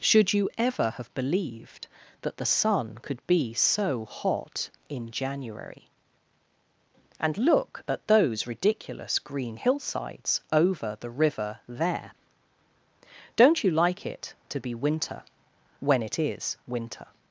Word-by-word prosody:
Should 215 -3 +7
you 205 -1 +2
ever 230 - +1
have 125 - -10
believed 135 - -3 0.4
that - - -4
the - - -5
sun 130 - +2
could 140 -4 -6
be 160 -10 +3
so 130 - +2
hot - - -3 0.2
in 120 -6 -7
January? 135 -2 -6 1.3
And 155 +1 0
look 335 - +2
at - - -3
those 155 - +4
ridiculous 195 - -1
green 135 -5 -6
hillsides 260 - -1
over 155 - +2
the 120 - -7
river 120 -6 0
there! 165 +9 -3 1.2
Don't 280 +8 +8
you 190 - +4
like 175 +3 +2
it - - -8
to - - -4
be 120 -2 -5
winter 150 +6 -2 0.6
when 140 -4 +3
it 110 - -4
is 155 - -1
winter?" 120 -2 -6
145 Hz, 125 wpm, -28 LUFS, 120-190 Hz, 1.3 s, Don't